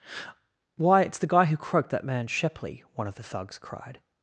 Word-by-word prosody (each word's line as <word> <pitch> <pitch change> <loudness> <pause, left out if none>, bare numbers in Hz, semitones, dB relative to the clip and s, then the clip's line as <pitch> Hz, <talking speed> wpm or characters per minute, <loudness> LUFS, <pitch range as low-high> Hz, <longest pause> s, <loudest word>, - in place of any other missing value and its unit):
"Why, 185 +3 +6
it's - - -7
the 185 - -1
guy 180 +2 +6
who 155 -2 +1
croaked 155 -1 -1
that - - -3
man 125 -3 -4
Shepley!" 160 +4 -4
one 105 -3 -6
of 100 - -13
the 120 - -15
thugs 95 -2 -11
cried. - - -15
155 Hz, 200 wpm, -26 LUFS, 115-175 Hz, -, Why